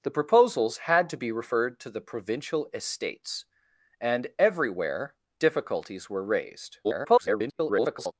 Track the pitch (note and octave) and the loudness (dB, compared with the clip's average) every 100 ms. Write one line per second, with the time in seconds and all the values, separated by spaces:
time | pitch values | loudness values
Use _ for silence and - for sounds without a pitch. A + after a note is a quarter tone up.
0 | C3+ - D3 A#3 A#3+ - A2+ - - E3+ | -4 -4 6 8 8 4 -2 -2 2 2
1 | E3+ C3 A#2+ A2 A#2 A#2 B2 B2 B2+ G#2 | 2 -6 -6 -6 -2 0 0 -4 -12 -12
2 | - A#2+ F#2+ A2 - D#3 - A2+ - - | -8 -10 -6 -6 -4 -6 -4 -8 -8 -6
3 | F2+ - - - - _ _ _ _ _ | -8 -8 -12 -12 -12 _ _ _ _ _
4 | A#2 B2 B2 - G#3 F3 B2+ F2+ D#2 D2 | -2 -2 -4 2 2 2 -2 -2 -4 -4
5 | C3+ _ _ _ D#3+ D3+ - F2+ - F#2+ | -8 _ _ _ 2 2 -2 -6 -6 -14
6 | - G2 G2 G2+ - - - - G#2 - | -6 -6 0 0 -2 -14 -20 -6 -4 -4
7 | C3+ A#3+ - G#2 A#2 - D#3 G2+ C3+ - | 4 4 4 -2 -4 -4 0 2 0 -4
8 | F2+ | -10